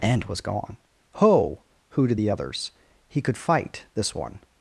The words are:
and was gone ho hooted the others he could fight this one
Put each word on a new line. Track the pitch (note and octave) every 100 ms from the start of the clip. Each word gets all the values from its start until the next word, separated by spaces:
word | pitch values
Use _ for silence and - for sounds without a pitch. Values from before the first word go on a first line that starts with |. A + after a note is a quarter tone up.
and | G#2+ B2
was | F#2 G2
gone | G2+ G2+ - G#2+ _ _ _
ho | - G#3+ F3 D#2 - _ _ _
hooted | - B2+
the | A2 G#2
others | G2 C2 - - _ _ _ _
he | D3
could | - -
fight | - D#3+ - - -
this | - G2+
one | - B1 F#2+ _ _